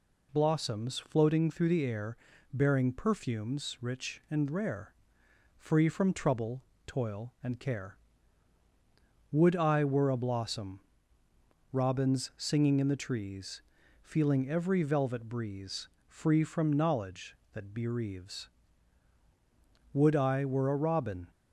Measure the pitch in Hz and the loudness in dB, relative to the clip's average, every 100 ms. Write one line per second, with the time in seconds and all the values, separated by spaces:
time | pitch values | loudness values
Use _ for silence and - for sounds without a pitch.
0 | _ _ _ 143 156 156 - 107 120 - | _ _ _ 0 2 0 -4 -6 -6 -8
1 | - 156 156 160 160 - 170 175 131 110 | -2 4 4 4 0 0 0 2 0 -4
2 | 104 117 - - _ 127 143 135 127 127 | -6 -10 -20 -20 _ 2 4 4 2 0
3 | 220 208 - 113 107 143 - - 120 127 | -2 0 -2 -4 -4 -6 -6 -8 -8 -6
4 | - - _ 151 143 170 214 101 104 _ | -10 -12 _ -2 0 -2 -4 -6 -12 _
5 | _ _ _ _ _ _ - 156 160 - | _ _ _ _ _ _ 0 2 2 2
6 | 190 175 151 120 113 131 _ _ - 135 | 0 2 0 0 -4 -8 _ _ -6 -4
7 | 113 101 123 _ 123 120 143 113 95 - | -2 -4 -12 _ -8 -6 -4 -6 -8 -16
8 | _ _ _ _ _ _ _ _ _ _ | _ _ _ _ _ _ _ _ _ _
9 | _ _ _ 143 175 175 156 151 143 139 | _ _ _ 4 4 4 2 4 2 2
10 | 139 127 123 120 110 - 98 95 _ _ | 2 0 -2 -2 -4 -8 -10 -12 _ _
11 | _ _ _ _ _ _ _ 131 127 131 | _ _ _ _ _ _ _ -2 0 2
12 | 131 131 - - - 147 147 139 139 139 | 2 0 -2 -10 0 2 4 4 2 -2
13 | - 123 98 95 95 - _ _ _ _ | -4 -4 -4 -10 -12 -16 _ _ _ _
14 | - 156 147 139 131 165 175 190 147 151 | -4 0 2 2 2 -2 0 0 2 0
15 | 135 120 113 120 110 98 95 - - _ | 0 -4 -6 -6 -6 -8 -10 -12 -12 _
16 | _ - 160 156 156 - 156 143 165 135 | _ -2 2 4 2 0 2 2 2 0
17 | 95 92 - - _ 110 101 107 117 120 | -4 -12 -18 -20 _ -14 -10 -6 -4 -2
18 | 110 92 92 - - _ _ _ _ _ | -4 -8 -12 -14 -16 _ _ _ _ _
19 | _ _ _ _ _ _ _ _ _ 135 | _ _ _ _ _ _ _ _ _ 4
20 | 151 151 135 135 139 135 135 143 156 165 | 4 4 2 0 0 0 0 0 0 0
21 | 117 92 87 _ _ | -2 -8 -12 _ _